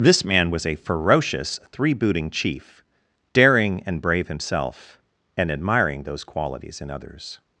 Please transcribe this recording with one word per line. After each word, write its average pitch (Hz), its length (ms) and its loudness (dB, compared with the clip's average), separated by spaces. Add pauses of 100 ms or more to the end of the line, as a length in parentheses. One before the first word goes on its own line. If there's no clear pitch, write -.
This 165 240 6
man 92 240 4
was 85 160 -2
a 80 80 0
ferocious 82 840 0 (120)
three 151 220 -2
booting 95 380 0
chief, - 520 -6 (500)
daring 117 520 4
and 85 160 -4
brave 87 280 0
himself, 76 720 -6 (380)
and 87 140 0
admiring 76 540 -2
those 71 180 -8
qualities - 580 -8
in 71 80 -10
others. - 500 -14 (200)